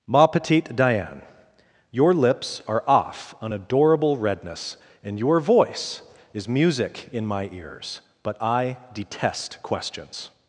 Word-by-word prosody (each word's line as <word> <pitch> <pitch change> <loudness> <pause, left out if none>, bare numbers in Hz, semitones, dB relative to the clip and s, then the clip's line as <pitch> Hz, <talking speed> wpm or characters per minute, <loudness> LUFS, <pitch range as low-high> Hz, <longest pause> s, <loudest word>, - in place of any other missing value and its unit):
"Ma 145 +7 +7
petite 160 0 +1
Diane, 105 - +1 0.7
your 150 +9 +5
lips 135 -9 0
are - - -1
off - - +1
an 110 0 -6
adorable 145 - +3
redness 100 -6 -5 0.3
and 100 0 -8
your 155 +9 +3
voice 240 - +2 0.3
is 105 0 -9
music 140 +2 0
in 115 -3 -5
my 100 -1 -4
ears, 90 -4 -12 0.2
but 105 - -7
I 125 +3 0 0.2
detest 105 -3 -6
questions. - - -7
125 Hz, 125 wpm, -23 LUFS, 105-155 Hz, 0.7 s, Ma